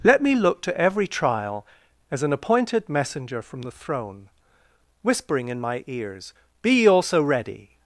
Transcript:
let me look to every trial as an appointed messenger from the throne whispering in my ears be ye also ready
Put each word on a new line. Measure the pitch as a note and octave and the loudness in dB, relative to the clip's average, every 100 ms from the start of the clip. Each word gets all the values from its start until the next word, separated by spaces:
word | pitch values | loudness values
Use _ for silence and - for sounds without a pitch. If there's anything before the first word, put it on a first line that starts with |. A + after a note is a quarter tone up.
let | A3+ C#4 | 6 4
me | C#4+ | 4
look | C4 F#3 - | 2 2 0
to | - - | -6 0
every | F3 G3+ F#3+ | 0 0 -4
trial | - C#3+ A2 G#2 G#2 _ _ _ _ _ | -2 -2 -2 -4 -8 _ _ _ _ _
as | C#3 | -4
an | D3 | -2
appointed | C#3 - A#3 A#3+ A3+ - | -2 0 0 0 -4 -2
messenger | D3 - D3 B2+ A#2+ | -4 -4 -8 -10 -10
from | - C3 | -10 -14
the | B2+ | -14
throne | - - C#3 G#2+ G2 G2 _ _ _ _ _ _ _ | -14 -8 -6 -6 -14 -20 _ _ _ _ _ _ _
whispering | G#3+ B3+ - C3+ A#2+ | -2 -2 -2 -4 -2
in | B2 | -6
my | A#2+ B2 - | -4 -6 -8
ears | B2 G#2 F#2+ - _ _ _ | -8 -8 -12 -18 _ _ _
be | A3+ B3+ | 2 6
ye | G#3+ | 6
also | F#3 E3+ E3+ | 6 4 0
ready | D3 C3 A2 G2+ G2+ _ | 2 0 -2 -14 -18 _